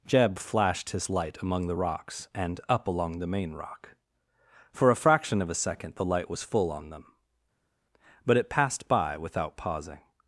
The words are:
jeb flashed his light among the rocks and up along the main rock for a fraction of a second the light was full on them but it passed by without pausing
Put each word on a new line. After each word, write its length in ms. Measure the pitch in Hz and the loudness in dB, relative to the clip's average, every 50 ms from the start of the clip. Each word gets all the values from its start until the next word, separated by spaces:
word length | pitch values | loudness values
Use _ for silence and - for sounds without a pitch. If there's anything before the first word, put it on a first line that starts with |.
| _ | _
jeb 340 | - - 131 120 107 95 92 | 4 4 4 4 4 2 -4
flashed 520 | - - - 110 104 92 90 - - - | -8 -2 2 2 4 2 2 -2 -6 -6
his 180 | - 92 - - | -6 -6 -4 -2
light 280 | 95 90 85 78 - - | -2 -2 -2 -4 -6 -6
among 260 | - 92 92 90 90 | -4 -2 -2 0 0
the 80 | 87 87 | -2 -2
rocks 540 | 87 92 85 80 - - - - - - _ - | -2 -2 -2 -2 -6 -10 -12 -16 -16 -16 _ -6
and 260 | 101 92 87 90 - - - | -6 -4 -4 -4 -8 -2 0
up 200 | 120 117 - 98 | 0 0 0 -2
along 320 | 90 87 85 85 82 87 | -2 -2 -2 -2 -4 -6
the 80 | 90 87 | -4 -4
main 240 | 95 98 95 80 | -2 -4 -4 -4
rock 440 | 78 78 76 - - - - - - _ _ _ _ _ _ _ _ _ _ _ _ - - _ | -8 -10 -12 -12 -14 -16 -18 -20 -20 _ _ _ _ _ _ _ _ _ _ _ _ -20 -20 _
for 180 | _ - 135 127 | _ 4 6 6
a 60 | 120 | 6
fraction 460 | - - 156 156 151 - - 117 101 | 6 6 6 6 6 4 -2 0 0
of 80 | 92 82 | 0 -2
a 100 | 82 - | -4 -4
second 360 | - 98 85 - - - - | -4 -4 -4 -6 -10 -14 -6
the 100 | - 95 | -4 -2
light 240 | 90 90 90 90 - | 0 0 0 -2 -4
was 140 | 87 - - | -8 -10 -8
full 280 | - - 110 92 82 | -2 0 0 0 0
on 180 | 76 76 78 78 | -2 -6 -10 -12
them 240 | 78 76 - - _ _ _ _ _ _ _ _ _ _ _ _ _ _ _ _ _ _ _ - - _ _ | -16 -16 -18 -20 _ _ _ _ _ _ _ _ _ _ _ _ _ _ _ _ _ _ _ -20 -20 _ _
but 120 | 123 120 | 4 4
it 140 | 123 113 - | 4 4 2
passed 380 | - 151 143 131 - - - _ | 2 2 2 2 0 -8 0 _
by 280 | 131 110 82 76 73 | 2 2 2 0 -4
without 400 | 78 80 82 - 92 80 78 _ | -6 -8 -6 -4 -4 -4 -4 _
pausing 440 | - - 92 82 78 76 82 73 71 _ _ _ _ _ | -6 -6 -4 -4 -4 -6 -10 -16 -16 _ _ _ _ _